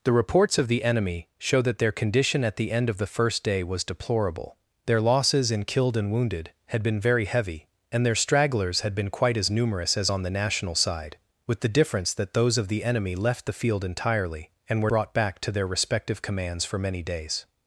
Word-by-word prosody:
The 130 - +3
reports 175 - +4
of 145 - +2
the 120 +2 +1
enemy 95 -8 -1
show 135 -3 +2
that 125 -1 -1
their 115 -1 +2
condition 130 +6 +1
at 110 -4 -1
the 110 -1 -3
end 120 +1 +1
of 110 - -2
the 105 - -2
first 115 +2 0
day 95 -4 0
was 90 0 -3
deplorable; 95 +1 -4 0.3
their 115 -1 +4
losses 130 +2 +4
in 105 -2 -1
killed 125 +2 0
and 105 -2 -1
wounded 110 -8 -2 0.2
had 120 - -2
been 110 -1 -1
very 120 +1 +3
heavy, 90 -10 -3 0.2
and 120 +1 +1
their 115 -3 +2
stragglers 120 -11 +3
had 105 -2 -4
been 100 -1 -3
quite 125 -3 +1
as 100 -1 +2
numerous 105 -6 +1
as 100 -1 +2
on 95 -2 0
the 90 - -4
National 100 -4 -2
side, 80 -2 0 0.3
with 120 - -2
the 125 -5 -2
difference 110 - +2
that 100 -3 -5
those 115 +1 +3
of 110 -5 -2
the 105 +1 -3
enemy 105 -7 -1
left 120 +5 -1
the - - -6
field 110 -5 -1
entirely 90 -3 -3 0.2
and 110 -1 0
were 110 0 +1
brought 110 -3 0
back 100 -8 0
to 120 - -4
their 100 -2 -1
respective 105 +3 -1
commands 90 -4 -3
for 105 - -5
many 95 -2 -4
days. 80 -3 -5
110 Hz, 215 wpm, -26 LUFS, 95-120 Hz, 0.3 s, reports